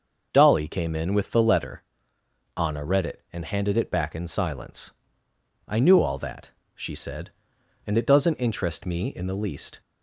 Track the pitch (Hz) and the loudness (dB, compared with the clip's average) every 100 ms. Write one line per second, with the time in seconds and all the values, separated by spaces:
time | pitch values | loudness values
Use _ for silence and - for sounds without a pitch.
0 | _ _ _ 135 151 87 78 - 82 78 | _ _ _ 6 6 6 0 -4 -2 -2
1 | 85 101 - 117 113 87 65 - _ _ | 0 0 2 2 4 2 0 -14 _ _
2 | _ _ _ _ _ - 80 73 73 95 | _ _ _ _ _ -4 -2 -2 0 0
3 | 78 - _ 85 85 101 101 104 113 87 | 0 -8 _ -10 -4 -2 0 0 0 -2
4 | 76 85 87 - 87 67 55 - - _ | -2 -6 -6 -2 -2 -4 -10 -12 -14 _
5 | _ _ _ _ _ _ - 110 143 185 | _ _ _ _ _ _ -4 2 4 4
6 | 76 69 65 58 - _ _ _ - 73 | 4 -2 -6 -10 -18 _ _ _ -8 -8
7 | - 71 85 _ _ _ _ _ - 104 | -6 -8 -10 _ _ _ _ _ -2 0
8 | 113 143 165 - 123 - 87 - 92 85 | 4 4 4 0 -2 0 -4 -2 -4 -2
9 | 107 - 92 95 104 147 - - _ _ | -4 -4 -4 -4 -4 -6 -10 -14 _ _